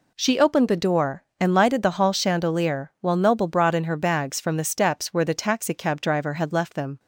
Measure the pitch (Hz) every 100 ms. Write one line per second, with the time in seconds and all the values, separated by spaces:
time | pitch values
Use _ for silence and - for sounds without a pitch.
0 | _ - - 247 302 302 240 180 185 175
1 | 143 135 _ _ 180 185 226 254 196 175
2 | 190 190 196 175 170 165 170 139 147 _
3 | 180 175 202 233 180 175 170 170 165 156
4 | 175 160 139 - 175 160 156 - 190 151
5 | - 175 160 160 214 220 - 160 170 151
6 | 165 151 147 147 156 170 170 - 139 139